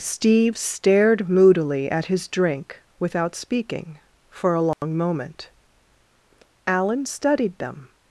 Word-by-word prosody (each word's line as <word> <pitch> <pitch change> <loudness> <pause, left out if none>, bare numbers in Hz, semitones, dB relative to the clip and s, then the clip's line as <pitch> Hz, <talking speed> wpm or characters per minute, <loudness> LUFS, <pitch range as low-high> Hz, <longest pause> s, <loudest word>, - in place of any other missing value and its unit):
Steve 225 0 +2
stared 210 +1 +3
moodily 170 -7 +4
at 160 0 -2
his 185 -1 -3
drink 170 -5 -3 0.2
without 175 -1 -3
speaking, 180 -10 -6 0.3
for 180 -3 -1
a 165 - 0
long 160 -1 -2
moment. 165 -3 -5 1.1
Alan 195 +9 0
studied 260 -8 -1
them. 140 -5 -11
180 Hz, 110 wpm, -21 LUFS, 165-215 Hz, 1.1 s, moodily